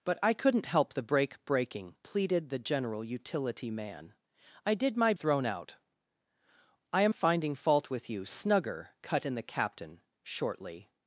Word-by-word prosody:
"But 180 -1 0
I 220 +2 +6
couldn't 240 -2 +3
help 155 -4 +2
the 135 - -2
brake 140 +1 +1
breaking," 120 -10 -1
pleaded 185 -6 0
the 135 - -2
general 120 -4 -2
utility 125 0 -4
man. 105 -8 -9 0.5
"I 210 - +4
did 250 +2 0
my 230 -1 +6
thrown 150 -7 +1
out" 115 -3 -4 1.2
"I 190 - +6
am 215 +1 +5
finding 165 -5 +2
fault 145 +1 +2
with 125 -3 -5
you, 100 -4 -5
Snugger," 205 - 0
cut 150 -2 -1
in 130 - -2
the 115 - -5
captain, 85 +1 -4 0.2
shortly. 85 +5 -6
140 Hz, 155 wpm, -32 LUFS, 115-180 Hz, 1.2 s, I